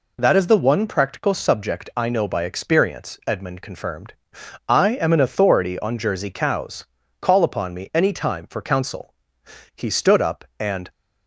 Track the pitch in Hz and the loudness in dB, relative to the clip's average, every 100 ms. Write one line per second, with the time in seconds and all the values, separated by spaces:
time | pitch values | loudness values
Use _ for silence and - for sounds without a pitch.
0 | _ - 123 175 175 214 127 156 214 - | _ 0 4 4 4 4 6 2 0 0
1 | 135 - 202 190 - 113 101 92 - - | 0 0 -2 0 0 0 0 -6 -6 -4
2 | 117 120 101 87 87 - - 160 104 65 | -2 -2 -2 -2 -4 -6 0 2 2 -4
3 | - - - 101 95 90 - 87 92 78 | -14 -8 -6 -4 -6 -10 -14 -10 -8 -8
4 | - - _ - - - - 127 196 247 | -14 -20 _ -20 -20 -16 0 2 2 0
5 | 165 165 131 - 196 117 92 92 110 117 | 2 4 2 4 4 4 2 -4 -6 -2
6 | 110 95 98 - 147 98 65 - - _ | -2 -4 -6 -4 -4 -4 -6 -14 -18 _
7 | _ _ - 190 170 117 92 90 95 165 | _ _ 2 4 2 -2 -6 -8 -4 0
8 | 196 - 139 85 90 107 - 135 131 - | 0 -2 -4 -6 -8 -12 -2 -2 -2 -10
9 | - _ _ _ - - - - 113 - | -14 _ _ _ -20 -20 -20 -8 -4 0
10 | 190 202 85 - - _ 104 95 90 _ | 2 4 2 -4 -14 _ -6 -6 -8 _
11 | _ _ | _ _